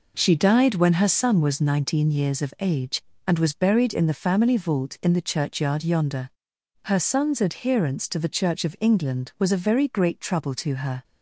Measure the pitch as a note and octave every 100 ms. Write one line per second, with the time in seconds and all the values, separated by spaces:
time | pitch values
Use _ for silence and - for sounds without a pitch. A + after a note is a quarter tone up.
0 | _ - - D#3 G3 A#3 C4 G3 F3 E3+
1 | G3 - B3 G3 D3 C#3 D3 C#3+ C#3 D3+
2 | D3+ D3 C#3+ C#3 C#3 - F#3+ D3 B2+ -
3 | - - - E3+ D#3+ - F#3 A3 B3 -
4 | E3 D3+ F#3 G3 A#3 A#3+ F3 C#3+ C3 -
5 | F3 F3 - D#3 C#3+ - C#3+ D3+ E3 E3
6 | D3 C3+ C3 _ _ _ _ _ - F#3+
7 | - C4+ D4+ C#4+ F#3+ - B3+ B3+ D3 C3+
8 | - E3 D#3+ - F3+ D#3+ D3+ - A3+ G#3+
9 | C#3 B2+ B2+ _ F#3 F#3+ G3 A#3+ C#4+ -
10 | F3 - - E3+ C#3 B2+ D3+ C3+ C#3 B2+
11 | _ _